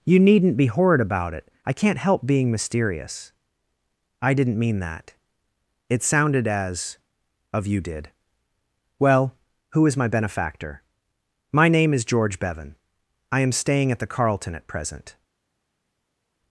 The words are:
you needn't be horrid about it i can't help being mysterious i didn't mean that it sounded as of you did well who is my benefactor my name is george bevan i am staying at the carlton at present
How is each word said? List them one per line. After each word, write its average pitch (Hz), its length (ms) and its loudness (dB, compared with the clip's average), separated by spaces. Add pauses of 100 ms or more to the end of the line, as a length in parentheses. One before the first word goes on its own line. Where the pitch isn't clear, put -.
you 180 160 6
needn't 190 380 6
be 139 80 4
horrid 156 360 2
about 90 320 -2
it - 160 -12 (160)
i 139 80 -2
can't 196 260 0
help 180 260 0
being 131 240 2
mysterious 104 840 -4 (880)
i 131 140 0
didn't 123 240 0
mean 113 220 0
that 85 340 -10 (760)
it 123 120 0
sounded 143 460 0
as 95 500 -6 (560)
of 104 140 -4
you 101 140 0
did 80 280 -10 (880)
well 135 380 2 (380)
who 156 120 4
is 147 120 2
my 127 100 0
benefactor 92 760 -4 (680)
my 156 180 4
name 160 240 2
is 123 100 -2
george 110 360 -2
bevan 80 380 -8 (540)
i 131 100 0
am 131 100 0
staying 139 400 -2
at 117 80 -4
the 110 80 -8
carlton 104 480 -4
at 76 100 -16
present - 520 -10 (1300)